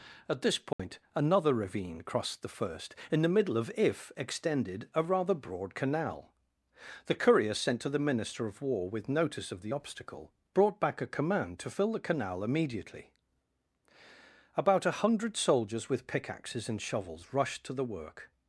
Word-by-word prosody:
At - - -2
this - - +4
point - - -7 0.2
another 155 +1 +5
ravine 95 -6 -4
crossed - - -3
the - - -7
first; - - -7 0.2
in 160 -1 +4
the 165 - +5
middle 205 - +4
of 115 0 0
if - - +1
extended 125 - -2
a 160 - +4
rather 185 +3 +2
broad 95 - -8
canal. 150 +4 -2 0.7
The - - +2
courier 110 - +6
sent 120 +3 0
to 145 - -2
the 145 +1 +1
minister 120 -5 0
of 105 +1 -10
war 130 -10 -1
with 110 +1 -6
notice 155 +2 0
of 90 - -8
the 105 +7 -4
obstacle 145 +1 -9 0.2
brought 205 +2 +5
back - - +1
a 130 - -2
command 145 - -1
to - - -7
fill 200 +3 +1
the 215 - -3
canal 105 - -2
immediately. 125 - -2 1.4
About 190 -3 +5
a 180 - +2
hundred 220 +1 +2
soldiers 115 -2 +2
with - - -2
pickaxes 120 -2 -5
and 110 -3 -3
shovels 85 -1 -6
rushed 140 0 0
to 140 - -7
the 135 0 -1
work. 95 -10 -11
135 Hz, 170 wpm, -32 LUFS, 105-170 Hz, 1.4 s, courier